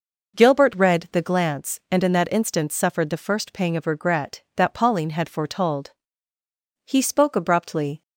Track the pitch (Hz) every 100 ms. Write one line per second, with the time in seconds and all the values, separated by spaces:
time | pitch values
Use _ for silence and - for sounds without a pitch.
0 | _ _ _ - 233 277 277 185 190 170
1 | - 180 165 180 165 143 - - _ 185
2 | 185 180 175 214 226 175 151 - 180 -
3 | 156 165 - 208 - - 180 165 165 151
4 | 175 165 139 - _ - 180 - 233 202
5 | 156 156 165 - 151 - 175 143 139 _
6 | _ _ _ _ _ _ _ _ - 269
7 | 247 - 285 208 170 175 - 160 147 151
8 | _